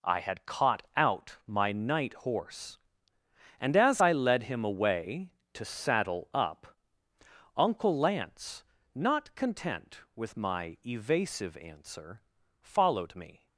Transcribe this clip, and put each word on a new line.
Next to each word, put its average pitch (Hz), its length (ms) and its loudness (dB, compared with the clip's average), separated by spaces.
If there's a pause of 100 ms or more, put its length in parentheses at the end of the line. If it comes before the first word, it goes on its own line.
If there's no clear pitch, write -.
I 87 180 0
had 95 260 -6
caught - 480 0
out 135 500 0
my 104 260 2
night 123 440 -2 (100)
horse, - 540 -6 (800)
and 139 180 2
as 240 240 6
I 175 140 6
led 123 320 4
him 117 180 -4
away 104 720 0 (220)
to 107 100 -8
saddle 95 680 -2
up, 98 440 -4 (800)
Uncle 190 420 2
Lance, 156 640 -2 (320)
not 269 400 -2
content 180 640 -6 (160)
with 113 220 -8
my 90 480 -4
evasive 117 720 -2
answer, 78 640 -16 (400)
followed 131 560 0
me. 82 300 -16 (100)